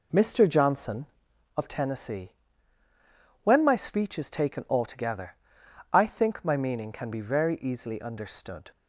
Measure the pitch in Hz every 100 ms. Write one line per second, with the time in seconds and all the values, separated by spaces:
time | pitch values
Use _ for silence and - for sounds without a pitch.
0 | _ 175 226 - 196 151 139 139 - 107
1 | 147 _ _ _ _ - - - 139 131
2 | - 101 90 _ _ _ _ _ _ _
3 | _ _ _ _ - 269 302 247 - 208
4 | 214 - 143 - 147 - - 127 117 -
5 | 113 101 90 _ _ _ - - - 175
6 | 214 - 220 - 170 143 131 120 107 -
7 | 117 113 104 139 165 165 131 123 117 110
8 | 117 110 104 - - 85 - _